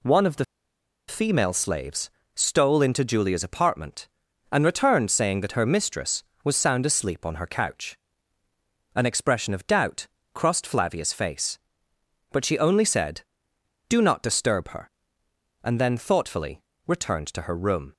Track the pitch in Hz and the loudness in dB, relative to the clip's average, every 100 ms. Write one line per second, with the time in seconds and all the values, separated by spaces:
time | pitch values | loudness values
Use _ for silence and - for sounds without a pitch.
0 | 120 170 196 147 135 _ _ _ _ _ | 4 4 2 -2 -6 _ _ _ _ _
1 | - - 220 165 92 92 - 78 67 - | -16 -4 0 2 2 0 -2 -4 -4 -8
2 | - _ _ - - - 139 151 139 127 | -10 _ _ -4 0 4 4 4 4 2
3 | 131 113 98 87 87 - 175 - 78 - | 0 2 2 -2 -4 0 0 0 -12 -14
4 | - _ _ _ _ 139 156 - 277 190 | -20 _ _ _ _ 2 2 4 4 4
5 | 107 - 101 98 98 123 113 202 - - | 2 0 0 0 -2 0 2 0 -2 -6
6 | - - _ _ 143 139 156 127 139 - | -6 -8 _ _ -2 0 2 2 0 0
7 | 101 82 85 80 90 - 101 - - - | -2 -4 -6 -6 -6 -4 -4 -4 -16 -16
8 | _ _ _ _ _ _ _ _ _ - | _ _ _ _ _ _ _ _ _ -2
9 | 123 - - 120 - 95 - 208 113 - | 0 0 0 0 0 -6 0 0 0 -4
10 | - _ _ - 165 175 - - 85 85 | -16 _ _ 0 0 0 -2 0 0 -2
11 | 78 - 95 71 - - _ _ _ _ | -6 -4 -4 -4 -6 -8 _ _ _ _
12 | _ _ _ 180 - 160 160 202 220 107 | _ _ _ -4 0 2 4 4 2 0
13 | 76 80 _ _ _ _ _ _ _ 233 | -2 -8 _ _ _ _ _ _ _ 4
14 | 202 80 120 - 123 98 - - - _ | 4 2 -2 0 0 0 -4 -14 -16 _
15 | _ _ _ _ _ _ 117 120 127 120 | _ _ _ _ _ _ -2 0 2 0
16 | - 185 - 90 73 71 _ _ - 175 | 2 0 0 -6 -6 -10 _ _ -4 -4
17 | - 82 76 - 85 87 98 90 69 | -2 -4 -4 -10 -6 -2 0 -2 -4